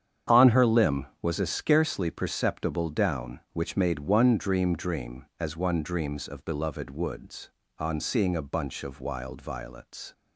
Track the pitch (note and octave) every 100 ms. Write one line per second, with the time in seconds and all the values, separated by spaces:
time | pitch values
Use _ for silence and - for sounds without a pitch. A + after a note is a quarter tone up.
0 | _ _ - A#2+ B2+ A#2 A#2+ A#2 F#2 C#2
1 | C2 _ E2+ E2 F2 - - D#3 D#3 -
2 | E2+ - F2+ - A2 - F2 D2+ E2 D#2+
3 | G2+ C2+ B1 C2 _ D#2+ E2 - F2+ D2+
4 | D2 G#2 B2 G#2+ G2 F#2+ F2+ E2+ F2 D#2
5 | A#1+ B1+ - _ D#2+ D#2+ F2+ E2+ D2+ F2
6 | D2+ D2 - C#2 - D2+ D#2 D2 C#2 C#2
7 | E2+ A#1 - - - _ _ _ D#2+ D#2
8 | - A#2+ F#2+ E2+ C#2+ E2+ C#2+ - C#2 C2+
9 | C2+ C2 B1+ C2+ C#2 B1 A#1 A#1+ - -
10 | - _ _